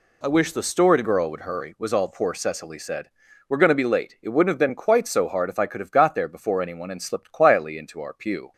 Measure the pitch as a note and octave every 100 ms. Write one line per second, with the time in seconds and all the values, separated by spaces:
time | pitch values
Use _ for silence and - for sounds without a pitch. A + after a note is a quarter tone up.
0 | _ _ C#3 D#3+ D#3+ B2 - - F3+ D3+
1 | A2 G2 E2 D#2 F#2+ F2+ C#2+ _ A2 A2
2 | F2+ - G2 - G#2 F2 D#2+ D#2 - D2+
3 | - _ _ _ _ C#3 E3+ C#3 B2 G2+
4 | - _ G#2+ B2+ F3+ C#3 C#3+ B2 - A#3
5 | A3+ - E2+ F#2 F2+ F#2+ G2+ - F#2 C3+
6 | D#3 G#2 E2 F2 A2 F#2+ F2 E2+ F2+ F#2
7 | - G#2 _ - D#3 G#2 D#2 D#2 D#2 E2
8 | C#2+ - G#2+ F2+ B1+